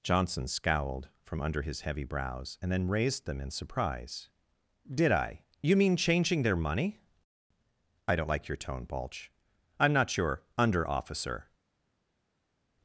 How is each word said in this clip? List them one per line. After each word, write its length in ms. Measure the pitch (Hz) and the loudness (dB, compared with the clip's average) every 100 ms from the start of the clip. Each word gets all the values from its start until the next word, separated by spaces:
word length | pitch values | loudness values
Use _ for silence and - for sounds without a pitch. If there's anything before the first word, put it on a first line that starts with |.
Johnson 440 | - 90 95 - 64 | 4 2 2 -2 -6
scowled 640 | - 85 76 69 65 65 _ | -2 0 2 0 -4 -8 _
from 180 | - 78 | -8 -4
under 200 | 73 76 | -2 -2
his 200 | 76 73 | -4 -6
heavy 220 | 76 73 | -6 -6
brows, 540 | 65 73 65 64 65 - | -4 -4 -4 -8 -10 -6
and 80 | 92 | -2
then 180 | 92 92 | 0 0
raised 380 | 104 127 - - | 2 0 -2 -6
them 140 | 69 | -6
in 100 | 69 | -6
surprise. 800 | - 78 - 95 62 60 - - _ _ _ _ _ - | -8 -8 -4 -4 -4 -10 -14 -16 _ _ _ _ _ -8
"Did 220 | 131 160 | 0 4
I? 320 | 87 57 - _ _ | 4 0 -8 _ _
You 140 | 143 | 4
mean 220 | 190 196 180 | 6 6 4
changing 460 | - 170 170 165 | 4 2 2 2
their 120 | 117 | 4
money? 460 | 87 76 82 185 - _ _ _ _ _ _ _ _ _ _ - | 2 2 0 -2 -4 _ _ _ _ _ _ _ _ _ _ -2
I 80 | |
don't 140 | 87 76 | -2 0
like 220 | 76 - | -2 -2
your 80 | 71 | -6
tone, 280 | - 65 | -6 -8
Balch. 460 | 60 67 64 - - _ _ _ _ - | -6 -8 -8 -12 -16 _ _ _ _ 0
I'm 140 | 147 | 2
not 240 | 147 120 - | 2 2 0
your 260 | 80 65 _ - | 0 -2 _ 2
under 300 | 117 90 80 | 4 4 0
officer!" 600 | 69 - - 67 58 - _ _ _ _ _ _ _ _ _ _ _ _ _ | -2 -4 -8 -6 -6 -10 _ _ _ _ _ _ _ _ _ _ _ _ _